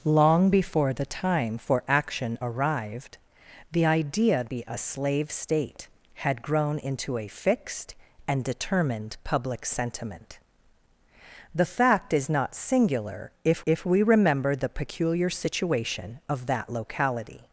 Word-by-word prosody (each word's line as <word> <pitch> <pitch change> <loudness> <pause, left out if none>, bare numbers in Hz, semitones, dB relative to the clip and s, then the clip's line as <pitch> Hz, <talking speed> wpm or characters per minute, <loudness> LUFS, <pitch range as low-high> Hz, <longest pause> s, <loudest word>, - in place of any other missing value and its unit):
Long 155 +4 +6
before 165 -8 +3
the 140 - -4
time 130 -8 -1
for 125 +1 0
action 135 -4 +1
arrived, 125 -1 -3 0.6
the 170 -1 +3
idea 160 - +3
be 120 -2 -6
a - - -7
slave 140 +2 -2
State 155 -5 -3 0.3
had 135 -4 -2
grown 150 0 0
into 135 -2 -4
a 105 -3 -6
fixed - - -2 0.3
and 140 -2 0
determined 125 - -2
public 125 -2 -3
sentiment. 115 -3 -5 1.1
The 180 +2 +4
fact 245 -5 +3
is 145 -2 +2
not 140 -5 0
singular 130 - 0
if 165 +1 +3
if 160 +1 +2
we 185 +2 +4
remember 155 - +5
the 130 -1 -3
peculiar 170 +4 -1
situation 155 - -2
of 130 -4 -3
that 125 -4 -2
locality. 120 +1 -3
140 Hz, 125 wpm, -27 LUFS, 125-165 Hz, 1.1 s, Long